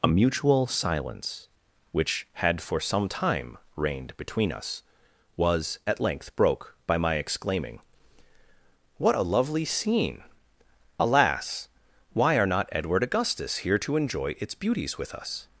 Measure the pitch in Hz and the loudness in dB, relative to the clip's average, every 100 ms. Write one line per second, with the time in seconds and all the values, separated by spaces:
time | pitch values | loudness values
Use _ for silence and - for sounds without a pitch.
0 | 82 85 127 - 143 135 127 - - 78 | 4 6 4 4 2 4 2 -2 0 -2
1 | 64 50 - - - _ _ _ _ 82 | -2 -8 -12 -14 -18 _ _ _ _ -2
2 | 78 - - - 87 85 - 80 - 98 | 0 -2 -8 0 0 0 -2 -4 0 0
3 | 98 - 185 85 62 55 - - 76 67 | -2 -2 -2 -2 -6 -14 -14 -2 -2 -2
4 | 65 - - - 101 55 - - _ _ | -10 -12 -6 0 0 -2 -8 -12 _ _
5 | _ _ _ - 87 85 78 - - - | _ _ _ 0 2 2 -2 -6 -2 0
6 | 101 69 - - 95 69 - _ - 85 | -2 -4 -8 2 4 2 -8 _ -2 0
7 | 82 78 - - 101 95 60 57 _ _ | 2 0 -4 -4 -2 -2 -4 -12 _ _
8 | - - - - - - _ _ _ - | -20 -20 -20 -20 -20 -20 _ _ _ 0
9 | 180 240 90 104 139 156 156 - 214 226 | 2 2 2 2 2 -2 -2 -2 0 0
10 | 82 57 - _ _ _ _ _ _ - | 0 -4 -18 _ _ _ _ _ _ -2
11 | 113 135 107 69 - - - _ _ _ | 4 6 4 2 -6 -10 -12 _ _ _
12 | _ - 139 139 98 92 - - 78 92 | _ 2 4 4 4 2 0 -4 0 0
13 | 127 214 240 - 67 - - 104 - 151 | 2 0 0 -4 -6 -4 2 2 2 -2
14 | 147 76 69 - 107 - 202 233 69 - | 0 -2 -4 -4 -8 -4 -2 -2 -4 -6
15 | - - - - - _ | -8 -8 -10 -12 -14 _